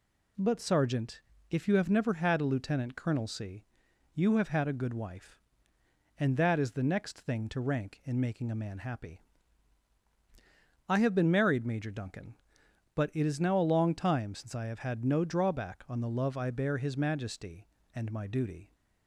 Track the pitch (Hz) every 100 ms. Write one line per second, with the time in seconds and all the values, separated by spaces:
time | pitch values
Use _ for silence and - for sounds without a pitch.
0 | _ _ _ - 196 233 - 175 131 123
1 | 117 - _ - _ 165 - 196 175 208
2 | 226 165 175 165 143 135 - 147 120 -
3 | - 147 110 - 98 101 _ _ _ _
4 | _ - 190 220 196 156 147 135 127 117
5 | 107 90 - - _ _ _ _ _ _
6 | _ _ 143 131 170 165 135 - 131 190
7 | - - - 117 110 135 123 135 95 -
8 | - 123 123 - 120 113 107 98 127 117
9 | 87 87 _ _ _ _ _ _ _ _
10 | _ _ _ - _ _ _ _ - 196
11 | 233 185 165 185 214 131 117 110 110 104
12 | 95 - 98 117 _ _ _ _ _ -
13 | 147 160 151 143 175 190 165 160 165 160
14 | 185 143 104 98 117 120 113 113 131 117
15 | 123 147 170 170 190 147 98 - - 120
16 | 117 117 135 131 127 123 135 139 143 135
17 | 147 156 120 - 98 85 - _ _ 120
18 | 113 110 101 123 117 85 101 _ _ _